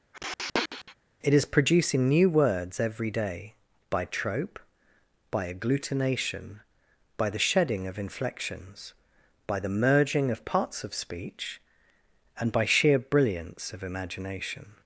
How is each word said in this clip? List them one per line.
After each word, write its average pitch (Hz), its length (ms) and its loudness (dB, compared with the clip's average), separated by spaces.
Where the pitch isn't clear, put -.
It 143 120 4
is 143 120 6
producing 143 600 4
new 170 220 6
words 101 500 2
every 110 320 -2
day, 98 420 -6
by 90 140 0
trope, 120 520 -4
by 90 240 -2
agglutination, 127 1040 -2
by 107 140 0
the 104 80 -6
shedding 117 480 2
of 92 140 -6
inflections, 98 920 -8
by 98 140 -2
the 95 100 -4
merging 135 600 2
of - 140 -6
parts - 380 -4
of - 120 -10
speech, - 680 -10
and 117 120 0
by 110 140 2
sheer 143 320 6
brilliance 117 760 0
of 92 120 -10
imagination. 92 920 -8